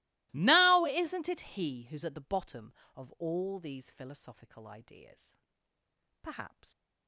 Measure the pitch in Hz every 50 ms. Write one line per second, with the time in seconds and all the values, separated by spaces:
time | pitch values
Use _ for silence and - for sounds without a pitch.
0 | _ _ _ _ _ _ - 139 170 240 311 359 359 359 359 359 339 285 262 330
1 | 359 302 370 370 302 349 359 - - - - 208 180 147 131 120 120 120 143 147
2 | 170 160 139 147 135 _ 196 190 - - - 120 107 113 _ - - - _ -
3 | 131 123 - _ 170 165 170 180 185 196 196 190 165 151 139 131 127 - - -
4 | 131 131 147 - - - 113 - - _ - 117 110 107 104 110 117 - - 90
5 | 67 - - - - - - _ _ _ _ _ _ _ _ _ _ _ _ _
6 | _ _ _ _ - 320 262 - 98 - _ _ - - - _ _ _ _ _
7 | _